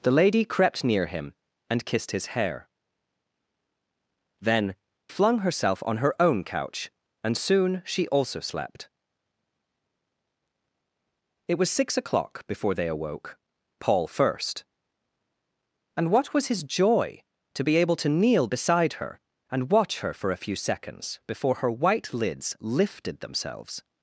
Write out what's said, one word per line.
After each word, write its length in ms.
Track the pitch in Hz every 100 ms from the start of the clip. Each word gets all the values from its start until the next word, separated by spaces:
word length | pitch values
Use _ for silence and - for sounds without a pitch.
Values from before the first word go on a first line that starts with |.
The 80 | 127
lady 340 | 139 190 226
crept 380 | 220 - 185 -
near 220 | 131 104
him 280 | 85 85 71 _ _ _ _
and 160 | 120
kissed 260 | - 117 -
his 160 | 98 - 123
hair. 300 | 98 65 - _ _ _ _ _ _ _ _ _ _ _ _ _ _ _ _ _
Then 320 | 104 113 98 95 _ _ -
flung 320 | - 208 240
herself 420 | 190 - 104 95
on 120 | - 110
her 180 | 143 -
own 240 | 175 110
couch, 460 | 85 85 69 - - _ _ _
and 120 | 110 117
soon 460 | - 196 185 185
she 220 | - - -
also 300 | 139 131 -
slept. 500 | - 78 67 - - _ _ _ _ _ _ _ _ _ _ _ _ _ _ _ _ _ _ _ _ _ _ _ _ _ -
It 100 | 175
was 120 | 185
six 280 | - 269 -
o'clock 480 | - 104 - - -
before 300 | 104 104 92
they 100 | 85
awoke, 500 | 78 78 - - - _ _ _ _
Paul 280 | - 98 80
first 560 | - 127 - - - _ _ _ _ _ _ _ _ _ _ _ _ _ -
and 140 | 165
what 240 | 220 285
was 140 | 294 -
his 160 | 208
joy 560 | 143 - 196 220 85 - _ _ _
to 80 | -
be 140 | 135 156
able 180 | 170
to 140 | 170 147
kneel 400 | 151 226 214 113
beside 460 | 123 - 170 165
her 260 | - - - _ _ _
and 180 | 131 127
watch 300 | 208 202 -
her 120 | 95
for 200 | - 98
a 100 | 90
few 140 | - 95
seconds 640 | - 104 - - - - -
before 280 | 113 135 127
her 140 | 127
white 420 | 117 170 226 -
lids 440 | 120 107 69 - -
lifted 600 | 110 131 202 - - 73
themselves! 640 | - - - 53 55 - _ _